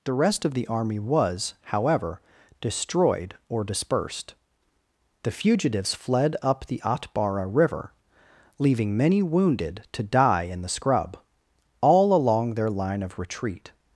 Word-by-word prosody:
The 135 Hz, -, -3 dB
rest 175 Hz, +9 st, +2 dB
of 160 Hz, -, 0 dB
the 125 Hz, -3 st, -3 dB
army 115 Hz, -1 st, -3 dB
was, 110 Hz, -, 0 dB
however, -, -, -1 dB, 0.4 s
destroyed 90 Hz, +4 st, 0 dB
or 115 Hz, -2 st, -2 dB
dispersed. 105 Hz, -1 st, -4 dB, 0.9 s
The -, -, -2 dB
fugitives 185 Hz, -, +1 dB
fled 130 Hz, +5 st, 0 dB
up 135 Hz, 0 st, 0 dB
the -, -, -7 dB
Atbara 100 Hz, -2 st, -2 dB
river, 150 Hz, -, +1 dB, 0.6 s
leaving 115 Hz, -7 st, +1 dB
many 170 Hz, -, +4 dB
wounded 160 Hz, -, 0 dB
to 120 Hz, -, -5 dB
die 105 Hz, -5 st, +4 dB
in 90 Hz, +1 st, -8 dB
the 90 Hz, -, -9 dB
scrub, -, -, 0 dB, 0.6 s
all 195 Hz, +1 st, +7 dB
along 115 Hz, -8 st, +3 dB
their 110 Hz, -1 st, 0 dB
line 100 Hz, -1 st, -3 dB
of 90 Hz, -1 st, -10 dB
retreat. 90 Hz, -1 st, -7 dB
115 Hz, 135 wpm, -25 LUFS, 100-150 Hz, 0.9 s, all